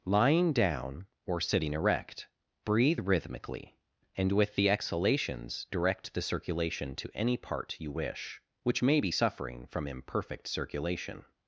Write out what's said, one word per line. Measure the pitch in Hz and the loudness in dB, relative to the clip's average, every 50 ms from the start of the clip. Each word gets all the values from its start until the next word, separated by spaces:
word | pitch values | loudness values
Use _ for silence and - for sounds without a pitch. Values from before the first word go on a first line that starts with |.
| _ | _
Lying | 95 101 104 113 135 156 170 180 170 | 4 4 6 6 6 6 4 4 4
down | 131 123 104 87 78 64 64 67 67 80 95 _ _ _ _ | 4 4 4 4 2 0 -4 -6 -8 -8 -12 _ _ _ _
or | - 90 85 | -2 -2 -2
sitting | - - - 92 78 76 73 | 0 0 2 2 2 2 0
erect, | 78 85 104 90 - - - - - - _ _ _ _ _ _ _ _ | 2 2 2 2 2 -2 -8 -16 -16 -18 _ _ _ _ _ _ _ _
breathe | - 107 113 123 143 165 135 | 2 4 4 4 4 2 0
rhythmically, | 92 98 95 82 - - 62 57 - - 65 53 - - _ _ _ _ _ _ _ _ _ | 2 2 2 2 2 -2 -10 -8 -8 -8 -8 -8 -10 -14 _ _ _ _ _ _ _ _ _
and | - 95 95 | 0 2 2
with | 98 104 104 - - | 4 4 2 2 2
the | - 101 95 | 2 4 4
exhalations | 101 - - - 90 85 90 107 135 143 - - 67 58 58 58 - - - _ | 4 2 -2 -4 -2 0 2 2 2 2 -2 -4 -6 -8 -8 -10 -10 -10 -8 _
direct | - 90 87 92 95 - - - - | -2 0 0 0 0 -2 -8 -6 -6
the | 90 | -6
circulation | - - 90 82 - - 85 82 85 82 - - 78 67 69 | -4 -2 -4 -4 -2 -2 -2 0 0 -2 -2 -4 -6 -6 -6
to | - - - - | -8 -10 -8 -4
any | - 113 120 123 | -2 0 0 -2
part | - - - 76 67 - - - - | -2 -4 -6 -6 -6 -4 -8 -10 -8
you | 78 73 | -8 -6
wish, | 71 78 76 60 - - - - - - _ _ _ _ _ | -4 -4 -4 -4 -6 -8 -10 -12 -12 -16 _ _ _ _ _
which | 123 120 - | 0 0 2
may | 127 135 151 151 | 2 4 4 2
be | 120 90 | 2 0
suffering | 78 - 120 107 - - 73 62 60 62 62 - | 0 2 0 0 0 -4 -8 -8 -8 -10 -14 -6
from | - 85 76 | -4 -4 -4
imperfect | 71 67 65 - - - 107 - - - - _ - | -4 -6 -8 -10 -4 -4 -4 -4 -4 -10 -10 _ -8
circulation. | - 80 71 - - 73 76 87 90 - - - 101 98 - _ _ _ _ | -6 -6 -6 -4 -4 -4 -2 -2 -2 -4 -6 -10 -10 -12 -16 _ _ _ _